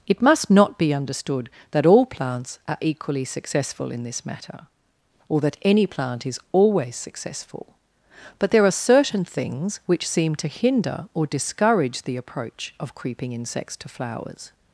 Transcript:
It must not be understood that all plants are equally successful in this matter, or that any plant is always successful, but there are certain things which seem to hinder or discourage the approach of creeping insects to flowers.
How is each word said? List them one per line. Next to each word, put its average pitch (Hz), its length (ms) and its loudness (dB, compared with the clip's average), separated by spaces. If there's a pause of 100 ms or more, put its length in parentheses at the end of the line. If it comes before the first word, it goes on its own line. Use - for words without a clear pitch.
It - 140 0
must 302 280 4
not 202 280 6
be 151 160 2
understood 135 560 -4 (220)
that 147 140 2
all 214 200 8
plants 127 640 -8
are 151 140 -2
equally 143 440 -4
successful - 680 -6
in 120 120 -8
this 117 220 -10
matter, - 420 -12 (640)
or 151 120 2
that 147 200 0
any 202 260 4
plant 123 380 -6
is 127 140 -6 (120)
always 185 440 2
successful, - 800 -14 (640)
but 196 120 0
there 214 160 6
are 185 60 4
certain 240 520 2
things 131 640 -6
which - 220 0
seem 160 280 0
to - 120 -6
hinder 233 680 0
or 160 120 0
discourage 156 760 0
the 127 120 -4
approach - 640 -10
of 139 140 -8
creeping 123 380 -8
insects 120 460 -8
to - 100 -16
flowers. - 640 -10 (220)